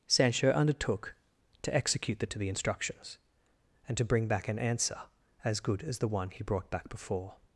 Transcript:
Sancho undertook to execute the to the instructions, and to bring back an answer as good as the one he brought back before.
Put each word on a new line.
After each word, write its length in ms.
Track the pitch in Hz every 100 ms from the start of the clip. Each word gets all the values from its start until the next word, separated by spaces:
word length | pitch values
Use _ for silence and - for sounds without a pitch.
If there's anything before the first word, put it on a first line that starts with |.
| -
Sancho 440 | - 127 120 135
undertook 640 | 147 151 143 - 98 - - _ _ _ _
to 120 | -
execute 460 | 139 - - - 107
the 80 | 107
to 80 | 107
the 120 | 98
instructions, 680 | 92 - 98 - - - - _ _ _ _ _ _ -
and 100 | 120
to 80 | 113
bring 220 | 117 110
back 200 | 104 -
an 120 | 107
answer 440 | 120 117 - - - _ _ _
as 160 | 120 104
good 240 | - 101
as 160 | 160 127
the 80 | 113
one 220 | 104 92
he 140 | -
brought 280 | 104 98 -
back 180 | 90 -
before. 480 | - - 95 95 - _